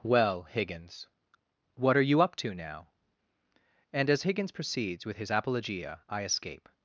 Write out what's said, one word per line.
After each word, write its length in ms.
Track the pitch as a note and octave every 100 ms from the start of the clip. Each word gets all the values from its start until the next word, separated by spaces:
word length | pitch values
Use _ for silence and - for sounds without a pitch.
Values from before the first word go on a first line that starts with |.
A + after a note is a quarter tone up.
"Well, 400 | A2+ A#2+ G#2+ F#2
Higgins, 640 | E2+ A#2+ F#2 E2+ E2+ - - _ _ _ _ _ _
what 200 | - B2+
are 120 | C3+ C3+
you 140 | D3
up 140 | F3+ -
to 180 | A#2+
now?" 340 | F2+ D#2+ D#2 - _ _ _ _ _ _ _ _ _ _
And 160 | C#3+ C#3
as 140 | C#3+
Higgins 300 | F3 G3 G3
proceeds 580 | - D#3 - G#2 F2 A2
with 100 | G2
his 140 | G#2
apologia 720 | G#2+ C3 B2 A2 F#2+ D2 D#2 _
I 140 | G#2
escape. 440 | G2+ - F2+ C#2+ _ _